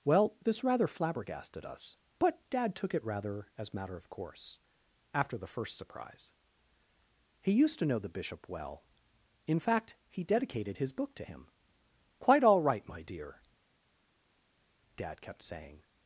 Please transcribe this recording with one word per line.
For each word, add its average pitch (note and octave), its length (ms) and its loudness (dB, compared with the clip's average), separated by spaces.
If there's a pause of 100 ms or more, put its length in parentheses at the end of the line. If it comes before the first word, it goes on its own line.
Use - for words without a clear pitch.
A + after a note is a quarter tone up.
Well, F#3 380 6
this - 220 0
rather B3+ 240 4
flabbergasted - 760 -4
us, - 320 -10 (220)
but - 220 2 (100)
Dad B3 260 0
took - 200 -4
it G#2+ 100 -2
rather G#2 500 -4
as G#2+ 180 -8
matter F#2+ 220 -6
of E2 140 -14
course, - 480 -12 (560)
after C#3+ 240 0
the F2+ 100 -8
first - 300 -6
surprise. - 560 -14 (1040)
He - 120 0
used C#4 280 4
to E3 60 2
know B2+ 140 2
the F#2+ 100 -6
Bishop E2+ 400 -8
well D2+ 360 -8 (640)
in D#3+ 120 2
fact, A3+ 360 0 (120)
he - 160 -8
dedicated C#3+ 540 -2
his C3+ 160 -2
book - 240 -6
to - 80 -10
him. C2+ 260 -14 (720)
"Quite C4+ 240 6
all G#3 160 10
right, C3 260 2
my D#2+ 160 -12
dear," D2+ 400 -10 (1500)
Dad E2 260 -8
kept - 180 -14
saying. D2+ 440 -8 (200)